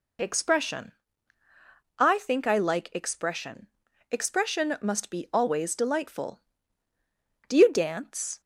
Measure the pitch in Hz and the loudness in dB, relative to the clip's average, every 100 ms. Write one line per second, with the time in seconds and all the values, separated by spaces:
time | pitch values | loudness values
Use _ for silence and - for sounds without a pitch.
0 | _ - 190 - - 320 - 135 - _ | _ -10 -4 -4 2 2 0 -8 -12 _
1 | _ _ _ _ _ _ - - _ - | _ _ _ _ _ _ -20 -20 _ 2
2 | 294 403 - 262 247 214 170 170 - 175 | 4 4 0 -2 2 2 2 0 -4 -8
3 | - - 165 170 139 - - _ _ _ | -8 -4 -6 -6 -12 -16 -20 _ _ _
4 | _ 240 - 370 427 - 302 - 208 208 | _ -6 -2 -2 -2 -2 -2 -2 -4 -4
5 | - 175 - 175 175 151 170 - 247 302 | -6 -10 -2 0 2 0 -2 -2 -2 -2
6 | 302 - 143 - _ _ _ _ _ _ | -4 -8 -10 -10 _ _ _ _ _ _
7 | _ _ _ _ _ 277 453 262 160 160 | _ _ _ _ _ 6 8 6 -2 -6
8 | - - - - | -12 -10 -10 -10